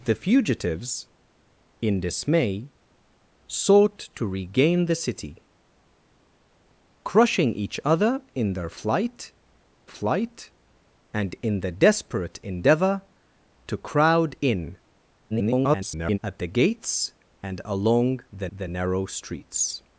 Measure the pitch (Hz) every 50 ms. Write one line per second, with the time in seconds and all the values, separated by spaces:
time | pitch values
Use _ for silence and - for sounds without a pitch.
0 | - - 110 - - 180 233 269 226 170 117 - - 90 80 85 120 127 - -
1 | - _ _ _ _ _ _ _ _ _ _ _ _ _ _ _ - 107 101 95
2 | 87 90 - - - 143 156 170 135 104 95 101 127 143 _ _ _ _ _ _
3 | _ _ _ _ _ _ _ _ _ - - - - - 196 208 208 208 - -
4 | - - _ - 120 98 92 95 92 87 98 123 139 165 175 175 175 165 170 160
5 | - - 107 - - 73 78 - _ _ _ _ _ _ _ _ _ _ _ _
6 | _ _ _ _ _ _ _ _ _ _ _ _ _ _ _ _ _ _ _ _
7 | _ - - 208 240 226 - - 160 117 - - 101 - - - - 143 160 165
8 | 202 226 262 269 - _ _ 135 113 101 92 92 85 82 - - - 107 120 165
9 | 233 240 - - - - _ _ _ _ _ _ _ _ _ _ _ - - -
10 | 104 104 131 185 233 233 _ - - - _ _ _ _ _ _ _ _ _ _
11 | _ _ - 107 101 92 - _ - 113 104 95 90 92 87 98 147 208 208 -
12 | - _ - 104 87 82 _ - - 101 92 90 87 135 156 156 185 190 196 196
13 | 190 _ _ _ _ _ _ _ _ _ _ _ _ - 113 - - - - 147
14 | 151 160 165 170 165 151 - _ - 131 110 90 82 80 90 - _ _ _ _
15 | _ _ _ _ _ _ 110 113 104 110 123 127 135 139 151 - - - - 80
16 | 82 82 101 101 - 101 - - 92 85 95 120 135 208 226 - - - - -
17 | - - _ _ _ _ _ _ - 95 95 87 - 107 101 98 101 110 117 120
18 | 123 127 131 127 - _ 104 95 98 90 95 98 98 85 87 90 90 92 92 95
19 | 95 92 - - - - 87 - - _ - - - - - - _ _ _